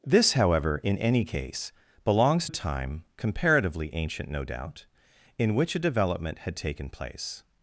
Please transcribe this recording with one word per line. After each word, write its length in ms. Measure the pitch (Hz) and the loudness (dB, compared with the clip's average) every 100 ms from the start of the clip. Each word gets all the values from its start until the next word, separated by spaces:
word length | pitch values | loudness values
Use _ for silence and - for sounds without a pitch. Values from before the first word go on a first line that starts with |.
This, 300 | 139 190 - | 6 4 6
however, 460 | 131 95 80 78 76 | 4 4 4 2 0
in 180 | 101 101 | 0 0
any 260 | 117 123 | 2 2
case, 480 | 85 76 65 - - _ _ _ | 0 -4 -6 -10 -12 _ _ _
belongs 460 | - 104 131 170 165 | 2 4 4 2 -2
a 40 | |
time, 540 | - 82 67 65 76 - - | -4 -4 -2 -4 -8 -12 -4
comparatively 760 | 110 - 170 151 95 78 78 | -4 0 2 4 2 -4 -6
ancient 360 | 82 78 - - | -4 -4 -6 -6
no 160 | 73 67 | -6 -6
doubt, 400 | 62 78 - - _ _ _ _ - | -8 -10 -12 -20 _ _ _ _ -2
in 180 | 110 107 | 0 2
which 200 | 170 175 | 0 0
a 40 | |
development 600 | 170 113 95 85 80 - | 0 2 0 0 -4 -6
had 160 | - - | -8 -6
taken 320 | 80 73 67 | -6 -4 -8
place. 560 | - 62 - - - _ _ | -8 -12 -10 -12 -14 _ _